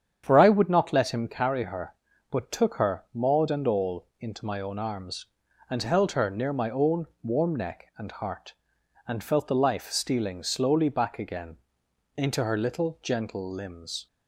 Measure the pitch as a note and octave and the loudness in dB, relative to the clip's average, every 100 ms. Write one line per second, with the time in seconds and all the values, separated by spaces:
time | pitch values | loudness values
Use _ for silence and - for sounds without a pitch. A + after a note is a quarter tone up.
0 | _ _ - C3+ G3 G#3 F3+ F3 - C#3+ | _ _ 6 8 10 8 4 4 4 2
1 | A#2+ A#2+ A2+ - B2+ C3+ G2+ F#2 F2 _ | 2 -2 -4 -2 -2 -2 -4 -6 -8 _
2 | _ _ _ C3+ - - A3+ - G#2 F2+ | _ _ _ -6 -4 0 0 2 0 0
3 | _ A#2 B2+ D3+ D#3 D3 C3 G2+ F#2+ F2+ | _ -2 2 2 2 0 2 2 0 -4
4 | _ _ A#2 G#2 G#2+ G2+ G2 G2+ A2 G2+ | _ _ -10 -8 -6 -6 -6 -6 -6 -6
5 | F#2 - - _ _ _ - B2+ A2 F3 | -10 -12 -14 _ _ _ -8 -6 0 2
6 | G3+ C#3+ G#2 G2 C3+ C#3 A#2 B2+ D3+ E3+ | 2 0 0 0 -2 -2 -2 2 2 2
7 | D#3+ _ A#2 B2 E3+ D3 F2 - - - | -6 _ -2 0 2 0 -4 -8 -20 -12
8 | G#2 - G#2 F#2 - _ _ _ _ _ | -12 -8 -8 -8 -12 _ _ _ _ _
9 | - A#2 - D3+ - C3 C3+ G2+ - - | -8 -8 0 0 2 2 2 0 -4 -6
10 | - B2+ G#2 F2+ - - B2+ D#3 D3+ B2+ | 0 0 0 -4 -6 0 2 2 2 0
11 | A2+ - G2+ F2+ E2+ D#2+ _ _ _ _ | -2 -4 -8 -8 -10 -16 _ _ _ _
12 | _ - C#3 C#3 A2+ A2 A#2+ - E3 D#3+ | _ -4 -2 0 0 0 0 -2 -4 -4
13 | - A#2+ A2 G2+ F#2+ F#2 G2 E2+ E2 - | -4 -2 -2 -6 -8 -8 -10 -12 -12 -12
14 | - _ | -12 _